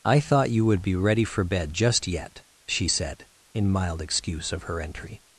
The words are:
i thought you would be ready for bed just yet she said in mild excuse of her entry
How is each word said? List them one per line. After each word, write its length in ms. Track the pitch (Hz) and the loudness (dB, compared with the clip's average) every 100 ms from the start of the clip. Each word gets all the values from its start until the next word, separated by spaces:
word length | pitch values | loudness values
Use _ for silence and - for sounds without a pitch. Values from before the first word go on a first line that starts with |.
i 160 | 110 143 | 4 2
thought 300 | - 143 127 | 4 2 4
you 160 | 113 | 4
would 160 | 110 98 | 4 4
be 140 | 98 | 2
ready 280 | 90 101 110 | 2 2 2
for 200 | 110 - | 2 0
bed 300 | 87 92 80 | -2 -2 -4
just 340 | 85 117 120 - | 0 2 2 -2
yet 340 | 87 - - _ _ - | -6 -8 -16 _ _ -8
she 200 | - 95 | -4 -2
said 400 | - - - - _ _ | -2 -4 -8 -18 _ _
in 160 | 113 101 | 0 2
mild 320 | 95 90 82 | 2 0 -4
excuse 520 | - - - 78 - | -4 -4 -4 -6 -6
of 100 | 87 | -8
her 160 | - 85 | -6 -6
entry 420 | 80 - 90 107 _ | -6 -10 -14 -16 _